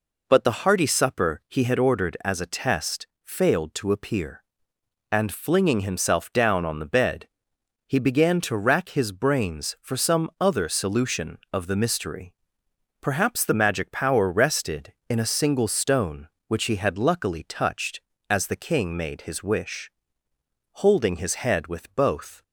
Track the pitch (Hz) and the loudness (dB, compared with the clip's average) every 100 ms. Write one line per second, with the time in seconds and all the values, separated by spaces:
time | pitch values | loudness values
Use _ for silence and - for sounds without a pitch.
0 | _ _ _ 131 123 110 190 202 143 - | _ _ _ 4 4 0 0 2 2 2
1 | 131 - 85 78 _ - 120 123 131 113 | 0 0 -2 -2 _ -2 0 2 2 2
2 | 87 - - 92 87 - 127 87 - - | -2 -4 -6 -4 -6 -4 -2 -2 -4 -10
3 | - _ - - 185 95 78 - 98 101 | -12 _ -16 0 2 2 -2 -6 -2 -2
4 | - 107 73 - _ _ _ _ _ _ | 0 -4 -4 -10 _ _ _ _ _ _
5 | _ 107 107 - - 180 185 110 98 92 | _ 0 0 -4 0 2 4 2 0 -2
6 | - 85 - 120 113 92 82 78 78 123 | 0 0 0 2 2 2 -2 -6 -2 0
7 | 107 78 - _ _ _ _ _ _ 135 | 0 -4 -16 _ _ _ _ _ _ 0
8 | 117 127 165 175 - 110 107 156 - 151 | 0 2 2 2 -2 0 2 2 0 -4
9 | 110 92 135 143 95 76 - - - 131 | -4 -2 0 0 -2 -4 -8 -10 -10 -4
10 | - 165 160 _ 190 131 80 - 98 110 | 0 0 0 _ 0 2 -2 -2 0 0
11 | 127 - 80 82 _ 98 87 98 113 - | 0 -4 -6 -10 _ -6 -2 0 0 -2
12 | - 80 90 _ _ _ _ _ _ _ | -6 -10 -14 _ _ _ _ _ _ _
13 | - 135 233 - - 107 107 95 90 - | -4 0 -2 -2 0 2 2 2 -6 -2
14 | 135 131 95 87 139 - - 76 - _ | 2 4 4 4 2 2 -4 -8 -10 _
15 | _ 117 110 - 147 131 110 - - 135 | _ -2 0 0 0 2 0 0 2 2
16 | 90 73 76 _ _ 110 - 101 104 90 | 0 -6 -16 _ _ -2 0 0 0 2
17 | 131 175 104 80 - - 113 - - - | 0 0 -2 -4 -10 -4 -4 -4 -10 -10
18 | _ _ _ 101 - 98 - 160 87 85 | _ _ _ -2 -2 -6 -2 -2 0 -4
19 | 80 73 - 80 92 101 87 - - _ | -6 -8 -10 -8 -2 -2 -2 -12 -14 _
20 | _ _ _ _ _ _ _ - 202 196 | _ _ _ _ _ _ _ 2 4 4
21 | 101 87 87 - 127 90 76 85 - - | 2 -2 -4 -4 0 0 -2 -10 -6 0
22 | 135 76 - - _ | 0 0 -10 -20 _